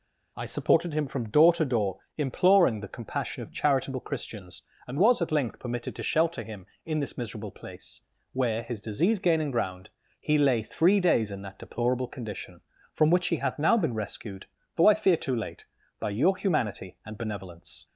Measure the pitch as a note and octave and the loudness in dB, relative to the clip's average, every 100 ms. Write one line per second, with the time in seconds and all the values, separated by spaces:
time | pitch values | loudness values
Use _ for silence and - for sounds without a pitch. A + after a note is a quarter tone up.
0 | _ _ _ - A#2+ - - D#3+ F3 D3+ | _ _ _ -10 -6 -4 4 4 4 -2
1 | C#3+ C3+ A2 D3 E3 E3+ C#3+ A#2+ G2+ - | -2 -2 2 6 6 6 0 2 0 -4
2 | _ - C3+ - F3+ G3 D#3 G#2+ G2 - | _ -4 -4 2 4 6 4 0 -6 -8
3 | A2 D3 B2+ - G2+ - D3+ C3+ - C3 | -6 -6 -6 -8 -10 -2 2 2 0 -6
4 | - C3 - G#2+ F2+ - _ _ - C#3 | -4 -6 -6 -10 -10 -14 _ _ -8 2
5 | G#3 B3 E3+ D#3 C3 - A#2+ A#2+ B2 A#2 | 2 4 2 0 0 -4 -4 -4 -4 -6
6 | - D3+ E3 - G#2 G2+ - _ - D#3 | -2 0 0 -2 -8 -10 -12 _ -4 -2
7 | C#3 - A#2 A2 G2+ - G#2 F2+ - - | -2 -4 -6 -4 -8 -8 -12 -10 -12 -14
8 | _ _ _ B2+ B2 A2 A#2 A2+ A#2 G#2 | _ _ _ -2 0 0 -4 -6 -4 0
9 | F#3 G#3+ F#3+ D#3+ D3+ B2 F#2+ F#2 F#2 _ | 2 2 2 2 0 0 -2 -6 -16 _
10 | _ _ - D3+ C#3+ A#2 - - E3+ G3+ | _ _ 0 4 4 2 -2 2 4 4
11 | F3 B2+ G#2+ G2 G2 - - - A#2+ B2 | 4 2 0 -4 -8 -10 -10 -2 0 0
12 | B2 - A2 G2+ - F2 _ _ _ - | -2 -6 -6 -6 -10 -16 _ _ _ 2
13 | D#3 F3+ - C#3+ C3+ - D#3 A3+ D#3 A2 | 4 4 2 -2 -2 0 0 2 0 -2
14 | G2+ - G#2+ G2 - _ _ - F#3 G3+ | -4 -6 -8 -8 -12 _ _ 2 4 4
15 | G3 E3+ - A#2+ F2+ E2+ - _ _ _ | 2 2 2 -2 -2 -8 -20 _ _ _
16 | G#2+ G#2 E3 F#3 G3+ D#3 A2 - F#2+ _ | -4 2 2 2 0 0 0 -6 -12 _
17 | - G#2+ A2 G2+ F#2+ E2+ - - - | -12 -6 -4 -4 -6 -12 -12 -12 -14